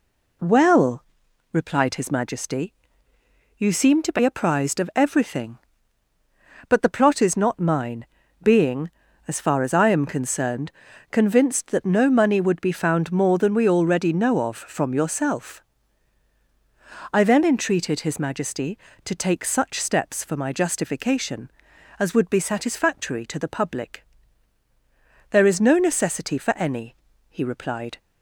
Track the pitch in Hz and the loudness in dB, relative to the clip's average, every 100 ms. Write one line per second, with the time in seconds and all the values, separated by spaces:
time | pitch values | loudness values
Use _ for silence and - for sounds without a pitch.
0 | _ _ _ _ 175 240 330 330 131 120 | _ _ _ _ 2 4 6 6 4 -2
1 | _ _ _ _ _ 165 - 147 131 - | _ _ _ _ _ -4 0 0 0 -2
2 | 131 135 120 127 - 131 180 _ _ _ | -4 -2 -4 -8 -6 -6 -6 _ _ _
3 | _ _ _ _ _ _ 208 180 262 294 | _ _ _ _ _ _ -2 2 4 4
4 | 311 - 247 - 180 147 143 - 180 - | 2 0 0 0 0 0 -2 -4 -2 0
5 | 285 302 247 135 113 117 _ _ _ _ | 2 2 -2 -6 -8 -14 _ _ _ _
6 | _ _ _ _ _ - - 240 208 - | _ _ _ _ _ -20 -2 0 0 4
7 | 269 - 196 190 214 - 170 151 120 117 | 2 4 0 2 -2 0 0 0 -4 -10
8 | - _ _ _ 214 226 143 127 165 _ | -14 _ _ _ 4 4 4 -2 -8 _
9 | _ _ - 156 165 139 131 170 214 175 | _ _ -10 -4 -2 0 0 2 2 2
10 | 139 147 127 - 127 123 151 _ - - | 0 -4 -6 -4 -4 -4 -8 _ -20 -20
11 | _ - 214 233 269 - - 202 190 196 | _ 0 4 4 2 -2 -4 -4 0 2
12 | 269 247 214 202 185 175 185 180 170 165 | 4 4 4 2 0 0 -2 -2 0 0
13 | 160 180 190 185 208 214 220 175 170 175 | 0 0 2 2 2 2 2 2 2 0
14 | 175 165 240 202 117 113 - - 139 127 | 0 0 0 0 -2 -8 -14 -4 -2 0
15 | 160 - 294 143 - - _ _ _ _ | -2 -2 -4 -4 -8 -20 _ _ _ _
16 | _ _ _ _ _ _ _ _ - - | _ _ _ _ _ _ _ _ -20 -20
17 | - 202 208 262 330 254 - 190 - 151 | -2 2 4 4 4 0 0 -2 0 -4
18 | 160 - 143 135 143 - 139 208 - _ | -4 -4 -6 -6 -8 -6 -8 -8 -16 _
19 | - 196 185 175 - - - - - 170 | -10 -6 -2 -2 -2 -4 -4 -6 -2 -2
20 | - - - 147 135 135 180 - - 139 | -2 -10 -8 -6 -4 -2 -4 -4 -6 -4
21 | 240 262 - 110 123 _ _ _ - - | -4 -4 -4 -10 -14 _ _ _ -20 -6
22 | 190 226 185 196 - 208 240 - 330 269 | 0 0 2 -2 -2 -6 -6 -2 -2 -2
23 | - 123 117 160 160 - 202 127 - - | -8 -8 -8 -8 -8 -4 -4 -4 -10 -16
24 | _ _ _ _ _ _ _ _ _ _ | _ _ _ _ _ _ _ _ _ _
25 | _ _ _ 208 196 185 226 339 359 - | _ _ _ 4 4 4 4 4 2 0
26 | 180 - - 139 - - 160 123 113 _ | -2 -4 -6 -4 -2 -2 -2 -4 -8 _
27 | _ _ _ - 123 120 - 117 117 - | _ _ _ -6 -6 -6 -8 -8 -10 -14
28 | _ _ | _ _